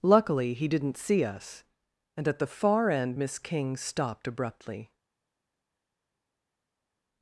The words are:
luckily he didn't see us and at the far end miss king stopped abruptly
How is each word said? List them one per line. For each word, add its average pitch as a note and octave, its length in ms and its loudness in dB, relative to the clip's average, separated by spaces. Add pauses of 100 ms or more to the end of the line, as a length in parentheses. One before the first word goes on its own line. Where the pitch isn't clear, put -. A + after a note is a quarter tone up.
luckily F3 520 4
he C#3 140 -2
didn't C#3+ 300 0
see G3+ 260 2
us G2 400 -8 (540)
and D3+ 100 -2
at C#3+ 120 0
the C#3+ 80 0
far G#3+ 420 2
end B2+ 300 0
miss C#3 220 -4
king C3+ 380 -4
stopped - 500 -4
abruptly A2+ 680 -8 (2250)